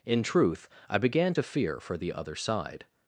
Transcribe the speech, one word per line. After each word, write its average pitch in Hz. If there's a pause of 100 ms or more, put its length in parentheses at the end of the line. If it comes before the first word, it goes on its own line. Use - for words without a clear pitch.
In 117
truth 110 (220)
I 104
began 156
to 180
fear 82
for 87
the 85
other 78
side. 73 (220)